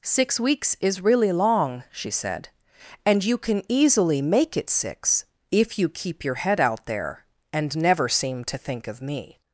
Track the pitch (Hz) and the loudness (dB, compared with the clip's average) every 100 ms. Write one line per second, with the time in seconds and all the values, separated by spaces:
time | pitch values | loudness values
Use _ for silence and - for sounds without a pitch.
0 | - - 262 - 247 294 - - 190 190 | -2 0 0 0 0 0 -2 0 -2 0
1 | 190 247 208 175 214 226 143 123 - - | 2 4 4 2 2 2 0 -4 -12 -12
2 | 110 - 101 87 - _ _ _ - - | -6 -6 -4 -6 -10 _ _ _ -20 -2
3 | - 202 196 240 - 202 - 254 294 226 | 2 2 2 -2 0 -2 0 4 4 4
4 | 170 139 143 214 320 - - - 98 - | 4 2 2 2 2 -4 -4 -4 -4 -6
5 | - - - _ _ 202 226 - 165 - | -2 -2 -4 _ _ 0 0 0 -2 -2
6 | 185 160 139 123 - 202 127 110 - 104 | -10 -6 -6 -2 0 2 2 0 -6 -4
7 | 76 - _ _ _ 156 151 151 165 175 | -4 -8 _ _ _ -4 -2 0 2 4
8 | 123 - 135 127 120 131 - 123 113 107 | 2 0 -2 -6 -8 -8 -8 -8 -8 -10
9 | 135 143 85 - _ | -8 -8 -10 -20 _